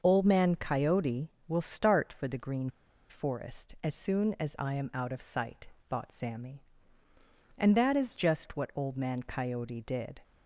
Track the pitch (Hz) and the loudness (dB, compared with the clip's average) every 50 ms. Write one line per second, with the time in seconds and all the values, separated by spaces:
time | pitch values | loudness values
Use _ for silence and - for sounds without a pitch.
0 | - 180 185 196 190 202 196 185 180 180 175 - - - 147 135 143 151 175 196 | 6 6 6 6 6 6 6 6 6 4 2 0 0 0 0 2 4 4 2 2
1 | 165 131 117 123 151 - _ _ _ - 160 170 165 - - - - 214 202 160 | 2 0 -2 -2 -4 -8 _ _ _ -2 -2 -2 -2 -2 -6 2 4 4 4 4
2 | - - - - - 131 127 127 - 135 139 131 131 131 - _ _ _ _ _ | 2 -2 -8 -6 -6 -6 -6 -6 -6 -4 -4 -2 -4 -4 -6 _ _ _ _ _
3 | _ _ - - - 143 123 117 - - - - - - - - - 156 - - | _ _ -10 -4 -4 -4 -4 -4 -8 -10 -12 -12 -14 -16 -16 -6 -4 -4 -4 -4
4 | - - 190 196 208 214 - - 160 147 - - 143 139 139 139 139 135 - 131 | -2 -2 0 2 2 0 0 -2 -4 -6 -4 -4 -4 -2 -2 -2 -4 -4 -4 -4
5 | 123 123 131 127 - - - 135 117 117 - _ - - - _ _ _ 135 120 | -4 -4 -6 -8 -10 -6 -4 -4 -4 -4 -8 _ -18 -20 -20 _ _ _ -6 -6
6 | - - - - - 117 113 113 123 127 139 143 - _ - - _ _ _ _ | -6 -8 -10 -8 -6 -6 -6 -8 -10 -12 -14 -16 -20 _ -20 -20 _ _ _ _
7 | _ _ _ - _ _ _ _ _ _ - - 202 202 208 226 247 269 277 285 | _ _ _ -20 _ _ _ _ _ _ -4 4 6 6 6 6 6 4 4 2
8 | 262 240 - - - 165 156 - - - - 147 135 - _ 143 139 135 131 131 | 0 0 -4 0 2 2 2 2 -4 -8 -6 -6 -6 -4 _ -4 -4 -4 -2 -4
9 | 135 127 127 123 123 - - 135 127 123 123 120 120 117 120 117 113 - 127 123 | -4 -2 -2 -4 -6 -6 -6 -4 -4 -4 -4 -4 -6 -6 -8 -10 -6 -4 -4 -4
10 | 110 - 139 - - _ _ _ _ | -4 -8 -12 -16 -20 _ _ _ _